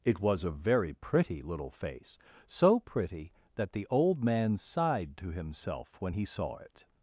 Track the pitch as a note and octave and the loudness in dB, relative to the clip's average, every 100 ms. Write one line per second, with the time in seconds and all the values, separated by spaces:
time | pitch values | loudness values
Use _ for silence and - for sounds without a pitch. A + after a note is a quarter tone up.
0 | - F#2 G2+ F#2+ E2+ D2 F#2 B2 E2+ - | 2 2 2 2 0 -2 2 2 0 -6
1 | - D#3+ F3 D#2+ C#2+ E2 C#2 - D#2 B1+ | 0 2 2 -4 -6 -6 -8 -6 -8 -8
2 | - - - - - - F3+ A#3 - B2+ | -14 -18 -18 -20 -14 4 6 6 0 -2
3 | F2 E2 D#2 _ _ - G2+ G#2+ G2 C#3 | -2 -6 -12 _ _ -6 -4 -4 0 2
4 | F3 E3+ A#2+ A2+ A2 G2+ - - E3 A#2+ | 2 2 2 4 2 0 -2 -2 0 0
5 | D#2+ C#2+ F#2 E2+ D#2+ D#2 - C#2 A#1 - | -4 -8 -6 -6 -6 -6 -6 -6 -10 -8
6 | F#2 F#2+ G2+ - D#2+ - - - _ _ | -4 -2 -4 -4 -6 -6 -14 -20 _ _